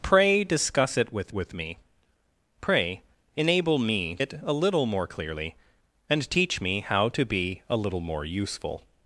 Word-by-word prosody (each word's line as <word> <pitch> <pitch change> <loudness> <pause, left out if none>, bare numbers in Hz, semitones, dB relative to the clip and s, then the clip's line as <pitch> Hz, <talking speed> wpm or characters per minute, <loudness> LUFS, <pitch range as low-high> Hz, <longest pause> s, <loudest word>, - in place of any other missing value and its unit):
Pray 200 +1 +6
discuss 145 -7 +2
it 120 -1 +1
with 100 -4 -6
with 95 -2 -5
me; 85 -3 -8 0.8
pray 90 +2 +1 0.3
enable 160 -1 +3
me 100 -8 0
it 135 - -2
a 150 - -1
little 160 -2 +2
more 95 -5 -2
clearly, 80 -1 -7 0.5
and 150 -3 +1
teach 180 0 +3
me 95 +2 -1
how 100 +2 +2
to 140 +4 0
be 95 -5 -2
a 120 - +2
little 100 -5 -3
more 80 -3 -5
useful." 100 +5 -6
105 Hz, 160 wpm, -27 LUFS, 90-150 Hz, 0.8 s, Pray